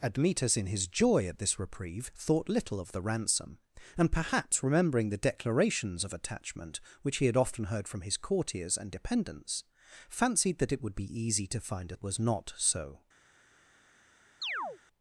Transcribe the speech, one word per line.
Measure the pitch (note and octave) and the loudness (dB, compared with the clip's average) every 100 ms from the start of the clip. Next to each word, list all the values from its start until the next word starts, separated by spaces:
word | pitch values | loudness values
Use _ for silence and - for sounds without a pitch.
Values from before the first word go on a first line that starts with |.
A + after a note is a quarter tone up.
Admetus, | B2+ C3 E3+ F3 B2 - | -2 2 2 2 2 2
in | F#2 | 2
his | G2 F#2 | -2 -2
joy | - B3 F#3 F#2 | 4 6 6 2
at | - | -2
this | G2+ - | -2 -2
reprieve, | F#2+ - F2+ F2+ B2+ | -4 -6 -8 -8 -10
thought | - - D#3 - | -6 2 2 4
little | B2 - G2 | -2 0 -6
of | F2 | -4
the | F#2+ | -4
ransom, | F#2+ A2+ G#2 - - - _ - - - | -2 0 2 0 -2 -16 _ -20 -10 2
and | E3 | 4
perhaps | E3+ D#3+ B3+ - - | 4 2 0 2 0
remembering | C3+ D3+ F3 B2 G#2+ | 4 4 4 4 2
the | G2+ | 2
declarations | C#3 - A#2+ A#2 G#3+ - G#2 F2 | 0 0 0 2 2 2 -4 -4
of | G2 | -6
attachment | F2 - G2+ - - E2 - - - | -6 -10 -10 -10 -10 -10 -10 -12 -6
which | C#3+ - | -4 2
he | C3 | 4
had | A#2+ | 4
often | B2+ - | 2 0
heard | G2+ A2 F#2+ | -4 -4 -4
from | G#2 | -8
his | F2 - | -4 -6
courtiers | - G3 - F#2 F2 - | 0 0 0 -4 -4 -4
and | G3 | -4
dependents | F#3+ - A#3+ E3+ D#2+ - - - _ - - - | -8 0 0 0 -8 -6 -6 -6 _ -20 -20 -14
fancied | - B3+ - G3 F3 | 0 2 4 2 2
that | B2 | 0
it | C3 | 0
would | A2+ | -4
be | F#2+ G2 A#2 | -6 -6 -2
easy | A2+ A2 F#2+ | 0 0 -2
to | A2+ | -6
find | - F#2 F2 | -4 -8 -6
a | |
it | F2+ | -8
was | G2+ F#2+ | -6 0
not | A2+ G#2 - - | 0 0 -4 -2
so. | - F2+ C#2+ C#2 _ _ _ _ _ _ _ _ _ _ _ _ _ _ - - F5+ G#4+ _ _ | 0 0 -6 -12 _ _ _ _ _ _ _ _ _ _ _ _ _ _ -8 -6 -6 -10 _ _